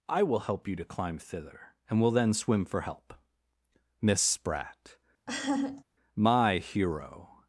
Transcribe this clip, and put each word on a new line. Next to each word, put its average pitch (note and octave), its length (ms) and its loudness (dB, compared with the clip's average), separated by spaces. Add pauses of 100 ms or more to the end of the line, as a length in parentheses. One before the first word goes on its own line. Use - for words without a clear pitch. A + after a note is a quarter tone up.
I F3 160 2
will B2+ 160 2
help - 280 -4
you F#2+ 80 -2
to E2+ 100 -8
climb F2 320 -6
thither, - 580 -14 (140)
and A2 120 2
will A#2 100 6
then A#2 220 4
swim G#2 320 2
for F2+ 160 -4
help. - 320 -12 (880)
Miss G#2 200 2
Spratt. - 800 -4 (1200)
My A2 420 4
hero! E2+ 800 -4 (120)